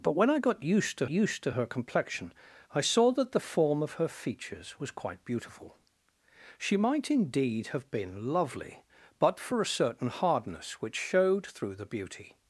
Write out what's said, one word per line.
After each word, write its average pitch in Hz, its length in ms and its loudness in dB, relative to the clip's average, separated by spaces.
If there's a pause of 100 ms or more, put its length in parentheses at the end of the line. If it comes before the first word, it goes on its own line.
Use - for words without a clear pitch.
But - 140 2
when 214 140 6
I 302 100 2
got 247 240 0
used 185 340 2
to 127 120 0
used 185 340 0
to 135 100 0
her 120 140 0
complexion, 120 680 -4 (380)
I 143 100 0
saw 233 320 4
that 262 180 0
the - 80 2
form 151 420 2
of 151 120 -4
her 165 140 -2
features - 720 -10
was 139 120 -8
quite 92 320 -8
beautiful. - 520 -8 (840)
She - 200 0
might 254 320 2
indeed 135 580 2
have - 240 -6
been 101 400 -4
LOVELY 147 520 -2 (340)
but 180 220 4
for 233 220 -2
a - 40 2
certain 123 440 0
hardness 117 720 -2
which 110 140 -6
showed 190 520 2
through 98 260 -6
the 98 120 -10
beauty. - 500 -10 (140)